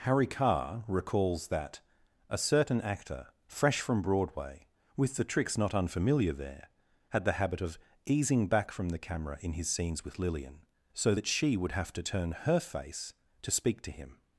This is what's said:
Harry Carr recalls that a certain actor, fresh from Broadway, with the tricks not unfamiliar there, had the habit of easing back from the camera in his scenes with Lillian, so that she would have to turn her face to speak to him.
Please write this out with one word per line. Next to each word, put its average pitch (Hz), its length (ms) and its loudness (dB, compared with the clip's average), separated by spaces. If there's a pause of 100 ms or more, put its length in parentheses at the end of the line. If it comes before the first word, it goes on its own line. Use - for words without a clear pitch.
Harry 131 200 6
Carr 104 600 0
recalls 92 600 0
that 76 320 -4 (460)
a - 100 -4
certain 135 440 2
actor, 95 460 -6 (200)
fresh - 340 2
from 113 200 2
Broadway, 90 640 -2 (320)
with 135 160 2
the - 100 -2
tricks - 360 -2
not 104 160 0
unfamiliar 95 580 2
there, 69 360 -10 (400)
had 95 140 0
the 92 140 2
habit 92 240 0
of 85 160 -4 (300)
easing 135 400 4
back 104 240 2
from 90 180 -2
the 85 80 -2
camera 78 440 -6
in 85 120 -2
his 80 160 -4
scenes 85 340 -2
with - 160 -12
Lillian, 76 460 -4 (300)
so 107 200 2
that 104 120 0
she 143 320 0
would 90 140 0
have 92 220 -4
to 87 100 -6
turn 85 320 -2
her 165 260 2
face - 560 -8 (280)
to - 100 -4
speak - 300 0
to 73 100 -8
him. 67 260 -14 (200)